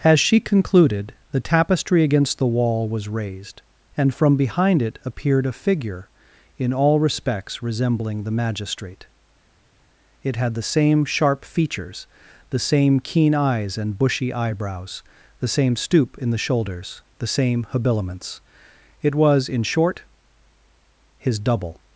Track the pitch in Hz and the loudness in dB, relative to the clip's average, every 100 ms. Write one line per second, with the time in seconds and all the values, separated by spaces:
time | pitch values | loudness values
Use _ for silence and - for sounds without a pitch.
0 | 160 160 - 220 - 196 185 185 151 104 | 6 4 4 2 4 0 4 4 6 2
1 | 104 - _ 135 - 165 165 185 - 175 | -8 -16 _ -4 0 0 2 0 2 2
2 | 151 147 143 - 127 117 120 113 110 113 | 4 2 0 0 0 0 0 0 -2 -4
3 | 104 110 104 95 98 - _ _ _ - | -6 -6 -8 -10 -16 -20 _ _ _ 0
4 | 135 - 151 139 135 - 190 175 113 - | 0 2 2 4 0 0 2 2 0 -4
5 | 127 - 143 135 131 - - 185 113 92 | -12 -6 0 0 0 -4 -2 -2 -2 -10
6 | - _ _ _ _ - 123 131 143 151 | -14 _ _ _ _ -4 -2 2 2 4
7 | 151 - - 104 - - 117 110 127 113 | 2 -2 -4 -4 -8 -8 -6 -2 0 0
8 | 110 107 104 113 117 104 104 - 92 92 | -2 -4 -4 -2 -2 -4 -8 -10 -12 -16
9 | - _ _ _ _ _ _ _ _ _ | -20 _ _ _ _ _ _ _ _ _
10 | _ _ 135 117 123 117 - 156 151 151 | _ _ -6 -4 -4 -4 -2 2 4 4
11 | 143 - 147 139 - - 156 - 85 - | 2 0 0 0 -4 -2 -2 -4 -10 -14
12 | - _ - - _ 127 - 147 139 135 | -20 _ -20 -20 _ -4 0 2 4 2
13 | - 165 151 147 139 117 104 107 107 98 | 2 2 2 2 0 -2 -4 -6 -6 0
14 | 131 - 123 120 117 104 101 92 92 - | 0 0 -4 -4 -4 -4 -6 -8 -12 -16
15 | _ _ _ _ 120 - 131 120 - 170 | _ _ _ _ -4 0 0 0 2 2
16 | 123 - 123 113 - 123 107 90 87 - | 2 -2 -4 -2 0 -2 -2 -6 -12 -18
17 | _ _ 117 - 127 120 113 127 120 107 | _ _ -4 0 0 0 -2 -2 0 0
18 | 92 92 - - _ _ - _ _ _ | -2 -8 -14 -18 _ _ -20 _ _ _
19 | 151 143 151 143 131 123 110 - 165 - | -2 2 4 4 2 -2 -2 0 0 -2
20 | - _ _ _ _ _ _ _ _ _ | -18 _ _ _ _ _ _ _ _ _
21 | _ _ 131 107 110 113 87 - _ | _ _ -4 -2 0 -2 -4 -12 _